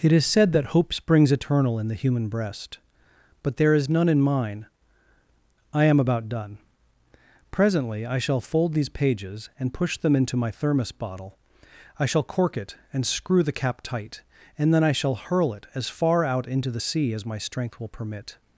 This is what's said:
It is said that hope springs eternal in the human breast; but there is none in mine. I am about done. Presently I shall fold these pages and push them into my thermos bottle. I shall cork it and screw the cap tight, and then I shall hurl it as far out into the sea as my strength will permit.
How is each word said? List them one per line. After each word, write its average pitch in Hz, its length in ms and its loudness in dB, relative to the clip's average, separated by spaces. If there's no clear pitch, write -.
It 160 100 4
is 160 140 4
said 214 280 4
that 147 140 2
hope - 280 0
springs 151 360 4
eternal 135 460 0
in 110 100 -4
the 110 140 -6
human 123 260 0
breast; 107 520 -8
but 135 140 -2
there 151 180 4
is 143 120 0
none 165 220 2
in 151 100 4
mine. 123 460 0
I 151 100 4
am 147 140 6
about 120 280 0
done. 107 300 -8
Presently 135 520 0
I 123 140 -4
shall 131 240 0
fold 160 320 -2
these 151 160 0
pages 107 680 -2
and 131 160 -4
push - 240 -4
them 151 160 4
into 131 200 2
my 120 140 0
thermos 143 420 -2
bottle. 95 460 -12
I 143 80 0
shall 151 160 0
cork - 340 -2
it 101 200 -12
and 131 140 -4
screw - 380 0
the 147 80 0
cap - 320 -4
tight, 110 400 -10
and 156 160 2
then 160 100 4
I 156 80 2
shall 135 220 0
hurl 170 400 -2
it 101 220 -16
as 131 120 -6
far 165 380 0
out 127 220 -2
into 131 240 -2
the 113 100 -6
sea 139 340 -2
as 107 140 -8
my 110 120 -6
strength - 420 -8
will 113 80 -8
permit. 107 500 -12